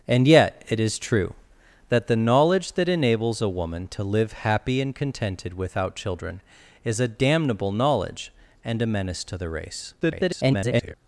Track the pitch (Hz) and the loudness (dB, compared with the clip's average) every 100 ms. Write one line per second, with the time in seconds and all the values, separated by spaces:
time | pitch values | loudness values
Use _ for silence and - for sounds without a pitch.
0 | - 123 131 156 95 - - 113 110 - | 2 4 8 8 8 0 -4 0 0 -2
1 | - 113 87 - _ _ _ _ _ 120 | 0 0 0 -6 _ _ _ _ _ -2
2 | - 113 113 127 160 190 180 - 175 175 | 2 2 4 4 4 2 -2 -2 0 2
3 | 127 113 113 110 107 90 82 82 92 - | 2 2 0 -2 -2 -2 -4 -6 -8 -6
4 | 98 107 110 - 113 107 - 127 135 131 | -2 0 0 -2 0 0 0 -2 -2 -4
5 | 143 - 104 92 90 90 92 101 95 - | -6 -4 -6 -6 -10 -6 -6 -4 -4 -6
6 | 104 87 87 90 _ - - _ 120 110 | -8 -6 -8 -12 _ -20 -20 _ -6 -2
7 | 123 107 131 160 151 104 98 104 139 127 | -2 0 0 2 0 -2 -2 0 0 0
8 | 85 - - _ - _ 120 117 113 104 | -2 -8 -16 _ -20 _ -6 -2 -2 -2
9 | 95 87 - 92 87 78 - - - _ | -4 -6 -8 -8 -6 -6 -10 -14 -16 _
10 | 170 160 185 - 131 113 104 120 - - | -4 0 -4 0 0 2 2 0 -2 -18